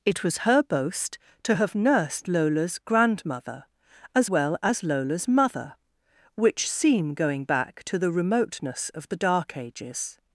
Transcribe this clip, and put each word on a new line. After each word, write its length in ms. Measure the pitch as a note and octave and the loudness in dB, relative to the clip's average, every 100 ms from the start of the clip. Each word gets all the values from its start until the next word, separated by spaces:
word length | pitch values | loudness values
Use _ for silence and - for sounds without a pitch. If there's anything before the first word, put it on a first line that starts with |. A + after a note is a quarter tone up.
It 200 | - F#3+ | 0 0
was 160 | F3+ - | -2 0
her 240 | A3 C4+ | 4 4
boast 560 | C#4+ C#3+ C3+ - - - _ _ | 4 -2 -2 -4 -8 -10 _ _
to 120 | - | -2
have 220 | F#3 G#3 G#3 | 0 0 2
nursed 520 | A#3+ C4 D3+ - - | 2 2 0 -6 -2
Lola's 520 | F3 D#3 D3+ F3 - | 0 2 2 -2 -6
grandmother, 840 | - A3+ A#3 G#3 E3 B2 B2 B2+ - _ _ - - C4 | 0 2 4 2 -4 -8 -8 -12 -16 _ _ -20 -2 0
as 160 | A#3+ | 2
well 300 | F3+ C#3+ F3 | 2 2 0
as 220 | G3 A#3 | 0 0
Lola's 440 | E3 C#3 C3+ E3+ - | 0 0 0 -2 2
mother, 480 | C4 C4 - C#3+ - _ _ _ _ _ - | 2 2 -2 -14 -18 _ _ _ _ _ 2
which 340 | A3 - - | 2 2 -6
seem 440 | - D#4+ A#3 D3+ | 0 2 4 0
going 320 | D3 D#3 C#3 C#3 | 0 0 0 0
back 360 | C#3 - - | 0 -2 -8
to 140 | - F#3+ | -6 -2
the 140 | F3+ | 0
remoteness 760 | E3+ F3+ A#3 - - C#3 - - | 0 0 0 -2 -4 -8 -8 -10
of 180 | D#3+ - | -10 -10
the 80 | F3 | -2
dark 400 | F#3+ F3+ - C#3+ | 0 0 -2 -12
ages. 640 | A#2+ - B2 A#2+ - - _ | -12 -12 -12 -10 -12 -14 _